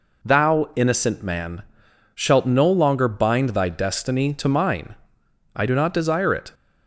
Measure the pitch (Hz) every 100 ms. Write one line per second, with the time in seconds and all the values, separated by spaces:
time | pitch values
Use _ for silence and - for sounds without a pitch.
0 | _ _ 110 143 151 160 147 - 123 117
1 | 120 104 98 85 85 87 - _ _ _
2 | _ - - 135 131 127 160 190 147 135
3 | 127 104 110 120 135 101 92 85 95 -
4 | - 127 139 143 143 143 185 92 - -
5 | _ _ _ _ _ - 110 131 160 180
6 | 160 160 190 98 - _ _ _